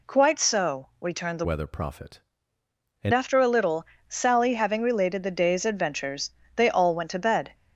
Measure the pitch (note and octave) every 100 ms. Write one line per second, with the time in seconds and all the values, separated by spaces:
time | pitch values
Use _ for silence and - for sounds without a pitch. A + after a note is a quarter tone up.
0 | - C4 C#4 D4+ - G#3+ F3 C3+ C3+ _
1 | F3 E3 E3+ E3+ A#2+ D#2 D2+ - D2 -
2 | C#2 - _ _ _ _ _ _ _ _
3 | G3+ B3 C4 C4+ B3 A#3+ F3+ D#3+ - _
4 | _ - B3 A#3+ A#3+ A#3 G#3 G#3+ A#3+ A3+
5 | F#3 G3 F#3+ F3+ F3 F3+ A3 G3+ E3 C#3+
6 | C#3 C#3+ - _ _ - A#3 F#3 F3 E3+
7 | E3 F#3 G3+ G3+ C#3 _ _